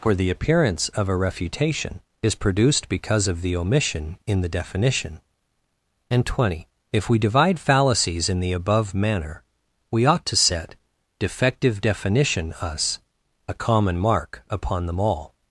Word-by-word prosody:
For 110 -3 +2
the 95 -1 0
appearance 130 - +1
of 105 -2 -3
a 95 - +1
refutation 95 - -3 0.2
is 110 -2 +3
produced 110 +10 +2
because 105 +2 0
of 85 -2 -4
the 90 -1 -2
omission 85 - -1
in 100 -3 0
the 90 - -3
definition, 95 0 -2 0.9
and 125 0 +2
twenty 90 -10 -2 0.2
if 105 -2 0
we 115 -2 +3
divide 140 - +4
fallacies 130 - +3
in 95 -2 -1
the 90 0 -2
above 105 +3 0
manner, 95 -7 -2 0.5
we 115 +3 +3
ought 155 +3 +4
to - - -2
set 85 -2 +4 0.5
Defective 130 -4 0
definition 100 - 0
us 75 -2 -1 0.5
a - - -6
common 105 -6 +1
mark 105 -5 -1
upon 85 -1 -4
them 85 +2 -5
all. 100 -8 -2
100 Hz, 145 wpm, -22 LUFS, 90-120 Hz, 0.9 s, divide